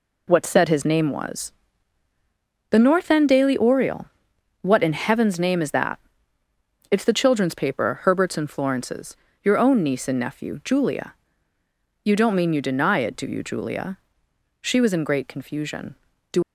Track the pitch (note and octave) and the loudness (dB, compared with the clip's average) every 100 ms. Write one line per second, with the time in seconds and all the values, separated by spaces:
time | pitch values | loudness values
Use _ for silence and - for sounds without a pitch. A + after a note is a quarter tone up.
0 | _ _ - E3+ - F#3+ E3+ D3+ D3+ D#3+ | _ _ 2 2 4 2 4 2 2 0
1 | D#3 A2+ - - - _ _ _ _ _ | 0 -2 -8 -10 -14 _ _ _ _ _
2 | _ _ _ _ _ _ _ G#3+ B3 E4+ | _ _ _ _ _ _ _ 4 6 4
3 | - D#4 C#4+ C4 C4+ C4+ A#3 C4+ G#3 - | 2 2 6 4 4 2 2 2 0 -4
4 | - _ _ _ _ _ F#3 G#3+ D#3+ D3+ | -12 _ _ _ _ _ 2 4 2 -2
5 | - A3+ A3 E3+ F3+ F3+ D3+ C3+ - - | 0 2 2 0 -2 0 0 -2 -2 -6
6 | _ _ _ _ _ _ _ _ _ G3+ | _ _ _ _ _ _ _ _ _ -2
7 | - A3 C4 A#3 F3 - C#3 - A2 - | 0 2 2 2 0 -2 -6 -2 -4 0
8 | - F#3 F#3 - D3 - C#3 C3 - - | 0 0 -2 -2 -6 -4 -4 -4 -6 -12
9 | - - _ _ G3 G#3 B3 B3+ D3+ B2+ | -14 -20 _ _ 0 2 4 2 0 -4
10 | - C3 B2 - - C#3+ - C4+ A3 - | -4 -4 -4 -8 -12 -10 -2 0 0 -4
11 | - _ _ _ _ _ _ _ _ _ | -10 _ _ _ _ _ _ _ _ _
12 | G#3+ G3+ A#3 F#3+ E3+ D3+ C3+ C3 E3 F#3+ | -2 2 2 2 0 -2 -2 -2 0 0
13 | A2+ - - A2 - A#2+ - - - F#3+ | -2 -6 -8 -8 -8 -8 -6 -8 -8 -12
14 | _ _ _ _ _ _ - B3+ A#3+ F3 | _ _ _ _ _ _ -2 0 2 0
15 | C#3+ C#3+ C3 C#3+ - D3 D3+ - - - | -2 -2 -4 -14 -10 -8 -8 -10 -12 -16
16 | _ _ _ F3+ - | _ _ _ -4 -2